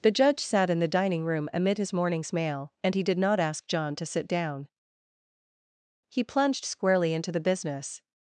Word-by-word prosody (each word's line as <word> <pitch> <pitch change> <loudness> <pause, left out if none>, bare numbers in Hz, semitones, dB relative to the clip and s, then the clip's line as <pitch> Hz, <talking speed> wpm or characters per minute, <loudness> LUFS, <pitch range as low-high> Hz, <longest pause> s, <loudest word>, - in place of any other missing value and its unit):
The 220 - +7
Judge 275 +6 +5
sat 190 -4 +2
in 170 - +1
the 170 - +2
dining 180 -1 +1
room 160 -2 -1
amid 190 +4 +1
his 200 -2 -3
morning's 175 -3 -1
mail, 150 -4 -3
and 190 0 +2
he 195 - +1
did 185 -1 +1
not 195 +2 +3
ask 155 -3 -1
John 155 -4 -2
to 165 - -5
sit 165 0 -4
down. 150 -6 -3 1.4
He 250 -2 -1
plunged 275 +2 +1
squarely 185 -6 +2
into 160 +2 -3
the 170 -2 -2
business. 155 -7 -2
175 Hz, 190 wpm, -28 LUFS, 160-195 Hz, 1.4 s, The